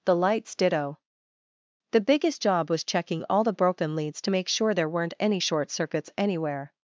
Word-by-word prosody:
The 185 - +5
lights 190 +5 0
ditto. 155 -6 0 0.9
The 230 - +5
biggest 290 - +2
job 175 -7 +1
was 165 -1 0
checking 175 -2 -2
all 210 - +4
the 230 -1 +1
broken 180 -4 0
leads 150 0 -5
to 195 - -2
make 185 -2 0
sure 220 -1 +2
there 165 -4 +1
weren't 170 +1 -3
any 210 -1 +1
short 160 -5 0
circuits 160 -2 -3
anywhere. 160 -8 -2
175 Hz, 185 wpm, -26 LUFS, 160-200 Hz, 0.9 s, The